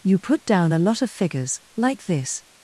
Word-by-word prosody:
You 195 0 +5
put 290 - -1
down 175 -8 +3
a 165 - +3
lot 220 +8 +2
of 245 - -1
figures, 135 -11 -3 0.2
like 255 +4 -1
this. 145 -9 -2
190 Hz, 205 wpm, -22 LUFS, 165-230 Hz, 0.2 s, You